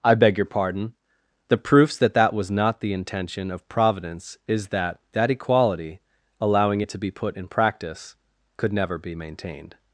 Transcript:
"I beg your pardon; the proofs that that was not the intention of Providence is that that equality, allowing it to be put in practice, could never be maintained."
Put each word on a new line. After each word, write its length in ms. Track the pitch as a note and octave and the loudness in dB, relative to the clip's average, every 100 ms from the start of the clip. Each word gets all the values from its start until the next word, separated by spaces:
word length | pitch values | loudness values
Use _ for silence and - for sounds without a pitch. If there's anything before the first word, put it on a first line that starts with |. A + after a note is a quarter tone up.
"I 120 | A#2+ | 4
beg 220 | A2+ A2+ G2 | 6 6 4
your 80 | |
pardon; 480 | G2 G#2 F#2 F#2+ A2 _ _ _ _ _ _ | -2 -2 -2 -4 -8 _ _ _ _ _ _
the 100 | - | -2
proofs 400 | - C#3+ D3+ - | 6 6 6 2
that 160 | A#2+ | 0
that 200 | A#2 A2 | 4 2
was 160 | G#2+ F#2+ | 0 -2
not 320 | G2+ A2 - | 0 0 -2
the 120 | G#2+ | -6
intention 580 | F#2+ F#2 G2 F2+ - F#2+ | -6 -6 -8 -8 -8 -8
of 160 | F2+ _ | -10 _
Providence 680 | - A2 G2 F2 E2+ - - - | 0 0 0 -8 -12 -16 -18 -4
is 220 | A2+ G2 | -4 -4
that 300 | G2 F2 - _ | -4 -4 -8 _
that 160 | A2 A#2+ | -2 -2
equality, 720 | B2+ - B2+ A#2+ E2+ D#2+ F#2 _ _ _ _ | -2 0 2 2 0 -8 -14 _ _ _ _
allowing 420 | G#2+ G2+ G#2 G2+ | 0 2 2 0
it 80 | G#2 | -4
to 80 | G2 | -6
be 120 | G2 | -8
put 260 | - G#2+ F#2+ | -6 -8 -8
in 120 | F2+ | -6
practice, 680 | - A2 - E2 D#2 - _ _ _ _ - | 0 0 0 -12 -12 -18 _ _ _ _ -6
could 160 | A2 | -4
never 260 | G2+ F#2 E2+ | -2 -2 -4
be 180 | F2 E2 | -8 -10
maintained." 600 | D#2+ G2 F2+ D#2 E2+ - _ | -12 -12 -12 -12 -16 -20 _